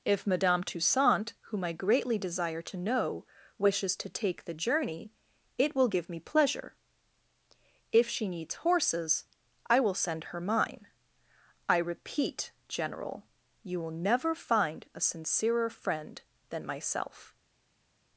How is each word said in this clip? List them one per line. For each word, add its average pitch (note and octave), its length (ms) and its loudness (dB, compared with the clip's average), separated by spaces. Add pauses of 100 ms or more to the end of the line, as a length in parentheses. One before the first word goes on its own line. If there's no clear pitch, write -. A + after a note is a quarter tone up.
If G3+ 220 2
Madame F3+ 380 2
Toussaint, A3 760 2
whom G3 220 -6
I E3+ 100 -4
greatly A3+ 440 2
desire E3+ 460 -4
to - 140 -8
know, F3+ 480 -2 (320)
wishes G3 400 2
to - 120 -10
take - 360 -4
the E3+ 80 -6
journey, G#3 580 -2 (460)
it D4 180 2
will C4 140 4
give F#3 220 0
me E3 100 -6
pleasure. - 560 0 (1160)
If A#3 160 6
she - 220 -4
needs E3+ 260 -6
horses, E3+ 720 0 (420)
I B3 120 6
will G#3+ 160 2
send D#3+ 300 -4
her F3 160 -8
mine. G3+ 460 -2 (800)
I F3+ 120 4
repeat, - 720 -4 (180)
General, - 560 -6 (380)
you F3+ 180 -4
will D#3+ 160 -6
never B3 380 2
find E3+ 580 0
a F3 80 -10
sincerer A3+ 680 -2
friend D#3 500 -6 (300)
than D#3+ 140 -6
myself. - 680 -6 (840)